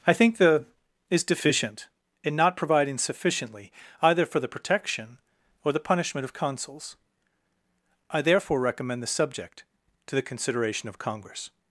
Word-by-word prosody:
I 175 - +9
think 230 +3 +5
the 160 -6 +6 0.5
is 170 -2 +4
deficient 140 -11 +1 0.4
in 150 0 -2
not 175 +3 +5
providing 150 -6 +2
sufficiently 115 - -2 0.3
either 170 +1 +5
for - - -1
the - - -5
protection 115 +3 -3 0.4
or 150 - +2
the 155 - -1
punishment 170 -7 -1
of 130 - -12
consuls. 140 0 -6 1.1
I 155 - 0
therefore 175 -2 +3
recommend 125 -1 -3
the - - -9
subject - - -3 0.4
to - - -7
the 135 - +1
consideration 115 -2 -3
of 100 - -16
Congress. 105 -4 -9
145 Hz, 145 wpm, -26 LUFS, 120-170 Hz, 1.1 s, I